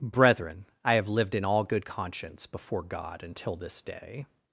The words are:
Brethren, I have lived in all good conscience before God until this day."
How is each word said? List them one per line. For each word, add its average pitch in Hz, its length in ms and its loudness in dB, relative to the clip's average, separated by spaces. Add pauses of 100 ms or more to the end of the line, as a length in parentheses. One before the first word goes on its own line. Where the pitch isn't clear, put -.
Brethren, 107 640 4 (180)
I 117 120 4
have 104 120 4
lived 107 280 2
in 98 100 0
all 104 180 2
good 104 220 0
conscience - 640 -8
before - 360 -6
God 85 380 -10
until 85 360 -8
this 87 240 -10
day." 113 440 -12 (280)